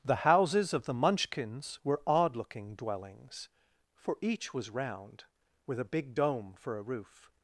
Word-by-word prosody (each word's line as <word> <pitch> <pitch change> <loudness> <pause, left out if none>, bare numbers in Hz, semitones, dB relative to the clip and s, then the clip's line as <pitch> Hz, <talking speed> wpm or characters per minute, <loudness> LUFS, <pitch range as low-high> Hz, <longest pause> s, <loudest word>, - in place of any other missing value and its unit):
The - - +3
houses 185 +4 +6
of 150 -7 0
the 135 - -3
Munchkins 140 - 0
were 145 +1 +1
odd 165 -1 +5
looking 110 -2 -9
dwellings, 100 -2 -9 0.4
for - - -4
each 220 -5 -2
was 125 -4 -5
round, 110 -5 -7 0.4
with 135 -3 -4
a 125 - -2
big 150 -6 -4
dome 125 -10 0
for 110 - -6
a 105 - -8
roof. 115 -4 -9
130 Hz, 160 wpm, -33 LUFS, 110-155 Hz, 0.4 s, houses